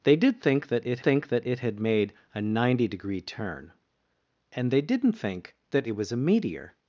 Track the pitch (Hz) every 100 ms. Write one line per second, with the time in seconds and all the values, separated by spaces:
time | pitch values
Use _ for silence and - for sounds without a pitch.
0 | - 156 262 - 151 139 - 120 123 120
1 | 156 139 - 120 123 123 123 104 110 107
2 | 101 _ _ 107 107 110 123 123 113 95
3 | 98 95 - - 104 71 76 _ _ _
4 | _ _ _ _ _ - 123 131 151 254
5 | 254 - 104 92 - _ _ 139 117 104
6 | 101 120 147 220 139 73 73 _